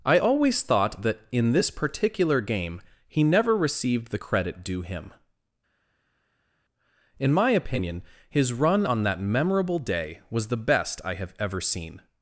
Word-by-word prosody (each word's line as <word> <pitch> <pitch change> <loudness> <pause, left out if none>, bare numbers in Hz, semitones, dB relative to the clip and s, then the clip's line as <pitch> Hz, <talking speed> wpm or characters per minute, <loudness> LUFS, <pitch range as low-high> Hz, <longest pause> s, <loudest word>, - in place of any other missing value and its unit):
I 155 +6 +7
always 255 +4 +3
thought 100 +2 +1
that 110 -1 0
in 120 -2 +2
this - - +3
particular 165 - 0
game 95 -5 -4 0.3
he 155 - +1
never 215 +9 +5
received 125 - 0
the 105 - -4
credit 95 -3 -3
due 90 -1 -5
him. 90 -2 -10 2.1
In 135 +1 +2
my 210 +10 +4
opinion 95 - -1 0.3
his 135 -4 +1
run 165 +11 +3
on 120 - 0
that 95 -3 0
memorable 175 - +1
day 85 - -5
was 115 -1 -3
the 120 - -1
best 110 - +1
I - - -4
have 95 -2 -9
ever 100 -3 -3
seen. 85 -2 -4
120 Hz, 150 wpm, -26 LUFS, -, 2.1 s, I